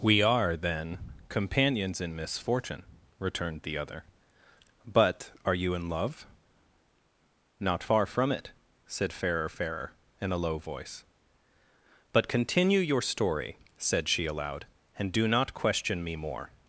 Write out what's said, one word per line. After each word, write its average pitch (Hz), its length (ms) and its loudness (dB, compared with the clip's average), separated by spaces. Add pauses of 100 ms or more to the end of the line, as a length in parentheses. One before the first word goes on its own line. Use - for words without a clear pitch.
"We 107 200 8
are, 104 340 4
then, 82 400 -2 (320)
companions 104 720 0
in 85 140 -4
misfortune," 82 720 -4 (340)
returned 85 420 -4
the 78 160 -6
other. 73 280 -8 (800)
"But 104 460 2 (160)
are 95 80 4
you 90 220 2
in 87 140 -4
love?" 90 360 -2 (1300)
"Not 92 240 2
far 107 240 4
from 131 260 0
it," - 220 -6 (340)
said - 240 -2
Fairer 82 380 -2
Fairer, 80 420 -6 (300)
in 98 100 -2
a 87 60 0
low 82 200 0
voice; - 460 -12 (1080)
"but 113 160 4
continue 180 500 2
your 147 220 2
story," 78 560 -2 (200)
said - 300 -2
she - 180 0
aloud, 73 420 -6 (300)
"and 98 140 -4
do 110 160 2
not 120 260 0
question 101 480 -2
me 82 140 -4
more." 76 340 -8 (180)